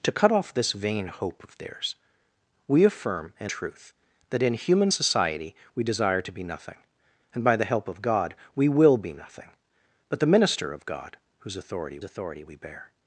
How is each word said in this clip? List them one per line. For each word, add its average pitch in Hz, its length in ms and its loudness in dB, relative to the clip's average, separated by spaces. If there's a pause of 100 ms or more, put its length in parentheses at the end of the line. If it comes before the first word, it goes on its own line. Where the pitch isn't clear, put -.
To - 80 0
cut 208 200 4
off 208 220 0
this 123 180 0
vain 104 360 -2
hope - 360 -8
of - 140 -20
theirs, - 380 -10 (720)
we 147 160 6
affirm 95 560 0
in 104 120 -6
truth - 480 -8 (360)
that 123 140 2
in 120 120 4
human 180 360 4
society 80 680 0 (200)
we 120 100 -2
desire 104 380 2
to 95 100 -10
be 92 100 -10
nothing, 85 340 -10 (580)
and 117 100 -4
by 120 120 6
the 107 80 0
help 110 240 -2
of 95 140 -10
God 104 320 0 (220)
we 139 120 4
will 143 280 4
be 92 160 -8
nothing, - 380 -18 (580)
but - 120 -6
the 151 60 4
minister 170 460 2
of 71 140 -14
God 69 300 -10 (240)
whose 95 160 -12
authority 80 460 -8
authority 85 420 -10
we 76 120 -18
bear. 73 380 -18 (140)